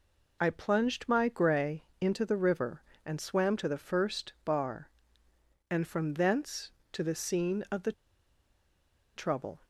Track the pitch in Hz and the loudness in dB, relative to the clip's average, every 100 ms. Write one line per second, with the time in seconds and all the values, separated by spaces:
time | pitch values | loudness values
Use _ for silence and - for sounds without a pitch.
0 | _ _ _ _ 170 - - 208 240 - | _ _ _ _ -2 0 0 2 2 -2
1 | - 233 233 - 170 147 147 156 _ _ | 0 2 2 2 4 4 0 -6 _ _
2 | 190 196 214 208 185 175 120 - _ - | -2 0 0 4 4 2 -2 -6 _ -16
3 | - 151 - 190 190 214 160 143 - 180 | -8 -6 0 2 2 2 -2 -4 -2 0
4 | 202 - - _ - 151 131 113 - _ | 0 -4 -12 _ -2 0 0 -6 -14 _
5 | _ _ _ _ _ _ _ 170 165 170 | _ _ _ _ _ _ _ -2 -2 -2
6 | 160 147 180 247 302 - - _ _ - | -2 2 2 2 -2 -12 -12 _ _ -4
7 | 160 160 - 180 175 196 196 202 220 - | -4 -4 -2 0 0 -2 -4 -4 -4 -6
8 | _ _ _ _ _ _ _ _ _ _ | _ _ _ _ _ _ _ _ _ _
9 | _ - - 135 104 85 | _ -6 -2 -2 -2 -12